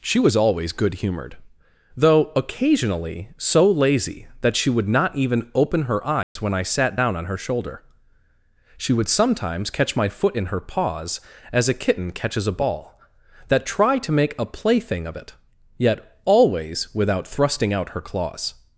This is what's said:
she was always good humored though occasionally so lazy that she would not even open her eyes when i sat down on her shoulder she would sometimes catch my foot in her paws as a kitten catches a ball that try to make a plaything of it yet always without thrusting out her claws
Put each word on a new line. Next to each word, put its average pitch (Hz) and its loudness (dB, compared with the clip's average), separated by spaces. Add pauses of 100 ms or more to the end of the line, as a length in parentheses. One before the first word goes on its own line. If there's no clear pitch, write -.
she - 0
was 175 4
always 95 2
good 101 0
humored 85 -6 (580)
though 156 4
occasionally 98 -2
so 170 4
lazy 143 0 (140)
that 120 2
she - 0
would 113 2
not 139 0
even 123 0
open 151 2
her 117 -2
eyes 139 -4
when 104 -2
i 95 -2
sat 120 0
down 120 0
on 85 -6
her 95 -6
shoulder 113 -6 (960)
she - -2
would 113 0
sometimes 104 0
catch - -2
my 110 2
foot 196 0
in 98 -2
her 90 -4
paws 87 -4 (320)
as 120 0
a 127 0
kitten - -2
catches 107 -4
a 98 -2
ball 87 -4 (500)
that - 2
try 247 2
to 156 -4
make 147 0
a 120 -2
plaything 151 -2
of 80 -10
it - -16 (420)
yet - 0
always 107 2
without 101 0
thrusting 131 0
out 92 -2
her 87 -8
claws - -6 (220)